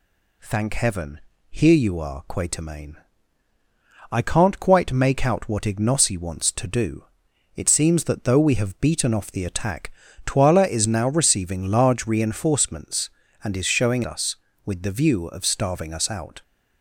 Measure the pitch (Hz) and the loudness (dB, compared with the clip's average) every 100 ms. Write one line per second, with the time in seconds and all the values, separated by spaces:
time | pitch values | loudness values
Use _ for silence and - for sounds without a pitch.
0 | _ _ _ _ - 107 107 - 117 95 | _ _ _ _ -4 -2 -2 0 0 -2
1 | 73 73 - _ _ - 156 165 110 87 | -8 -12 -20 _ _ 2 6 6 4 -2
2 | 73 67 - - 87 - 80 76 73 76 | -6 -10 -8 -6 -4 -6 -10 -12 -14 -18
3 | _ _ _ _ _ _ _ _ _ - | _ _ _ _ _ _ _ _ _ -20
4 | - 117 - 165 185 - - 185 - 131 | -4 -4 2 4 4 2 4 4 4 0
5 | 131 131 131 107 - 104 110 98 107 139 | 2 2 0 0 -4 -4 -2 0 0 2
6 | - 90 85 - - - 92 120 95 64 | 0 -2 -8 -4 -6 -4 -4 -2 -2 -6
7 | _ _ _ _ _ - 95 - 156 170 | _ _ _ _ _ -4 0 4 4 4
8 | - - - 131 156 113 104 - 139 165 | 0 -2 2 4 4 2 -2 0 0 2
9 | 127 110 - 101 87 - 110 80 - - | 0 -2 -4 -6 -4 -4 -4 -6 -12 -18
10 | - - - 139 143 180 190 120 104 113 | -20 -12 -2 4 6 6 2 0 0 2
11 | 123 160 143 107 90 92 95 110 131 123 | 0 0 0 0 -2 -6 0 4 4 2
12 | 113 110 110 - 160 139 - 78 - - | 0 0 0 -2 -2 0 -2 -4 -8 -8
13 | - _ _ _ 110 95 90 - 120 123 | -8 _ _ _ -6 -4 -2 0 0 0
14 | 104 80 - - _ _ - 92 98 101 | -4 -6 -8 -8 _ _ -8 -4 -4 0
15 | 160 104 82 - - - 101 90 80 80 | 0 0 -4 -6 -4 -2 -4 -4 -8 -6
16 | - 101 76 - _ _ _ _ | -6 -6 -10 -18 _ _ _ _